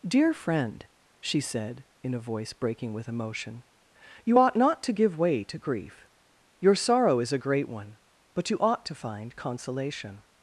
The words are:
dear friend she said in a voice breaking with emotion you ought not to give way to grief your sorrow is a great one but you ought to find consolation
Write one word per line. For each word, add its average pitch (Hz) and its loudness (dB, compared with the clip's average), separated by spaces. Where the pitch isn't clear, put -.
dear 302 4
friend 151 -2
she - -2
said 120 -6
in 127 -2
a 123 -4
voice 113 -6
breaking 113 -4
with 110 -8
emotion 113 -8
you 240 8
ought 254 6
not 247 4
to 247 -2
give 190 2
way 156 2
to - -12
grief 107 -6
your 196 6
sorrow 233 4
is 120 0
a 139 0
great 139 0
one 104 -12
but - -2
you 208 0
ought 226 0
to 156 -10
find 110 -10
consolation 127 -8